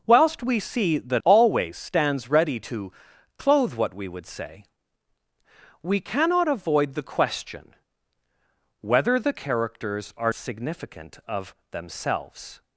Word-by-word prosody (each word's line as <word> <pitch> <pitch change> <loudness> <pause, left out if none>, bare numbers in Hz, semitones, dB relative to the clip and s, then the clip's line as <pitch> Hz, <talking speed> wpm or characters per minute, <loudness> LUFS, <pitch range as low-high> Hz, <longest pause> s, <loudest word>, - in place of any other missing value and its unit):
Whilst 310 +7 +6
we 240 -2 0
see 190 -6 0
that 125 -4 -2
always 215 +5 +5
stands 145 -7 -1
ready 150 -5 +3
to 105 -4 -8 0.5
clothe 280 - +3
what 115 -4 -1
we 95 0 -8
would 90 -1 -11
say, - - -11 1.2
we 195 +3 0
cannot 340 - +2
avoid 155 - +1
the 150 - -4
question, - - -3 1.1
whether 165 - +3
the 285 +1 -1
characters 115 - -4
are 115 0 0
significant 120 - -9
of - - -7
themselves. 85 0 -6
145 Hz, 115 wpm, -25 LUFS, -, 1.2 s, Whilst